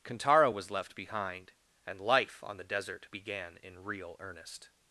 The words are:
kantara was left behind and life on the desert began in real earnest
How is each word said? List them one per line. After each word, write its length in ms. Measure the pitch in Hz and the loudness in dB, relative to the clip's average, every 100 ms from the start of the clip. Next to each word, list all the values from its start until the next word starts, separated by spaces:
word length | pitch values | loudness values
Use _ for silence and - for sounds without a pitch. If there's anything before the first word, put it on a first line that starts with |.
kantara 460 | - 117 139 156 143 | -10 -2 6 8 8
was 220 | 101 95 | 4 -2
left 260 | 98 92 - | -4 -4 -12
behind 560 | 95 107 95 90 92 _ _ _ - | -8 -4 -4 -6 -14 _ _ _ -14
and 140 | 98 | -6
life 420 | 101 131 104 - | 4 4 4 -8
on 140 | 107 101 | -12 -12
the 80 | |
desert 440 | 92 101 98 92 - | -4 -4 -2 -10 -10
began 460 | 104 101 101 87 85 | -12 -8 -8 -8 -14
in 200 | 95 92 | -18 -12
real 340 | 98 101 87 85 | -10 -8 -10 -12
earnest 500 | 95 82 - - - _ _ | -14 -14 -14 -16 -18 _ _